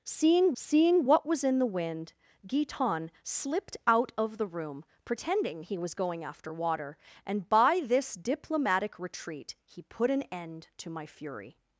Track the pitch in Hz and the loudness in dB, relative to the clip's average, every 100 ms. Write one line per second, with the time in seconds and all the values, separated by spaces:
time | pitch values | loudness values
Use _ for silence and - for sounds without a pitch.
0 | - - 311 349 370 247 - 302 330 359 | -14 2 4 6 4 2 0 4 6 6
1 | 254 302 294 320 269 262 254 185 165 160 | 6 4 4 0 2 2 0 0 -4 -6
2 | 165 _ _ _ 190 277 294 - 247 160 | -10 _ _ _ -4 -2 -2 -2 -2 -2
3 | 160 _ - - 269 339 - - - 226 | -4 _ -10 -8 -4 -4 -4 -2 4 4
4 | 220 - 220 214 202 165 156 139 - _ | 2 -2 -4 -4 -6 -4 -6 -8 -14 _
5 | - 233 - 403 226 160 175 185 170 - | -6 -4 0 0 -2 -6 -6 -6 -4 -2
6 | 180 170 147 151 - 160 165 160 143 180 | -4 -4 -8 -10 -12 -4 -2 -2 -6 -12
7 | - - - 202 175 214 254 359 240 254 | -20 -16 -6 -4 4 6 6 4 2 0
8 | 269 175 214 302 - 311 240 185 208 - | 0 -8 -4 -4 -2 -2 2 0 0 -6
9 | 180 - - 151 - - _ - - - | -12 -10 -10 -10 -12 -18 _ -18 -18 -2
10 | 240 269 - 180 165 160 - - - 165 | 0 0 -4 -10 -10 -12 -16 -16 -10 -10
11 | 151 - 147 117 104 _ _ | -10 -12 -12 -10 -14 _ _